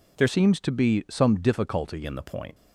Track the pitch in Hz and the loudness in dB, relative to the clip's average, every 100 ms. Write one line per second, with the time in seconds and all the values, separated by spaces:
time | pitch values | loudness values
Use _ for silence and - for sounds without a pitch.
0 | _ - 131 - 196 185 - 123 123 107 | _ 0 0 4 4 2 -2 0 2 0
1 | - - 127 101 113 117 101 87 73 80 | -2 0 2 4 0 0 -4 -4 -6 -10
2 | 73 65 - - - - _ | -8 -10 -10 -12 -12 -18 _